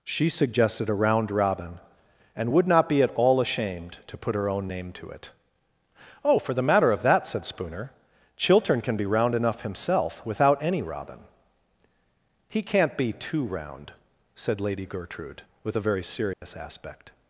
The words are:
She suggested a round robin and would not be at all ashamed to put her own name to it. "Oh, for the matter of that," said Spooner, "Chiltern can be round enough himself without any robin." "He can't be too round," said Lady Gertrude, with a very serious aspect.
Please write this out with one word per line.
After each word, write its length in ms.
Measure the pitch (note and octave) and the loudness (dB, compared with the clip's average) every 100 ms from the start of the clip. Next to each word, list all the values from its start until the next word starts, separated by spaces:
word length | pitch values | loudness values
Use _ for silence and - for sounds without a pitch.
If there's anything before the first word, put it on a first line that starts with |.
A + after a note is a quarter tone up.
She 260 | - - D#3 | -8 0 0
suggested 600 | - C3 A2 A2+ - A2 | 2 0 4 2 2 -4
a 40 | |
round 380 | G2+ A2 A2 G#2+ | 0 2 2 2
robin 480 | G2+ G2 F#2+ F2 F2 - _ _ _ _ | 0 0 0 -8 -16 -20 _ _ _ _
and 180 | - A2+ | -6 2
would 160 | D3 F3+ | 2 4
not 220 | E3 D#3+ | 4 4
be 140 | C#3+ | 4
at 120 | B2 | 2
all 260 | - B2 C3 | 4 4 4
ashamed 580 | B2 - G#2 F2 F2 - - | 0 -2 -4 -4 -10 -16 -16
to 100 | - | -8
put 180 | - | -4
her 140 | G#2 G2+ | -2 -2
own 200 | G2 F#2+ | -2 -4
name 260 | F#2 F2+ | -8 -10
to 160 | F#2 D#2+ | -12 -16
it. 220 | D2 - _ _ _ _ _ _ _ - - | -16 -18 _ _ _ _ _ _ _ -20 -4
"Oh, 140 | C#4+ C4+ | 2 2
for 140 | - | 2
the 100 | B2 | 0
matter 280 | B2+ F#3+ C3+ | 4 4 4
of 120 | G2+ | 4
that," 240 | A#2+ D#3+ - | 4 2 2
said 180 | G#2 | -6
Spooner, 480 | - - E2+ E2+ B2 _ _ _ _ - | -6 -8 -8 -8 -12 _ _ _ _ -6
"Chiltern 460 | - G3 - C3 | 4 4 6 0
can 140 | B2 G#2+ | 0 -2
be 100 | G2+ | 2
round 280 | A2 A#2+ | 2 2
enough 280 | A#2 A#2 G#2+ | 2 0 -2
himself 640 | A2 G2 - F3+ E2 - A2+ | -8 -6 0 0 0 -6 -10
without 360 | G#2 C#3 C#3+ | 4 4 4
any 200 | D#3 F#3 | 0 -2
robin." 380 | E2+ C#2+ C2+ B1 - _ _ _ _ _ _ _ _ _ _ _ _ | -4 -8 -10 -16 -20 _ _ _ _ _ _ _ _ _ _ _ _
"He 120 | A3 | -6
can't 360 | F#3 G3+ D#3+ - | 2 4 4 2
be 160 | B2 | -2
too 320 | - - D#3+ A#2 | -2 -4 -2 -2
round," 480 | F2 D2+ C#2 D2 - _ _ _ | -4 -8 -14 -16 -20 _ _ _
said 260 | - - G2+ | -6 -4 -2
Lady 260 | G2+ G2 F#2+ | -2 -4 -6
Gertrude, 580 | F#2+ E2+ - D2 C#2 - _ | -8 -10 -12 -12 -14 -20 _
with 140 | A2 A2 | -4 -2
a 100 | G#2 | 0
very 160 | G2 | -2
serious 540 | F2 - G#2 F#2 - - | -4 -4 -4 -6 -12 -14
aspect. 540 | D2+ - D#2 - - _ | -14 -12 -14 -16 -20 _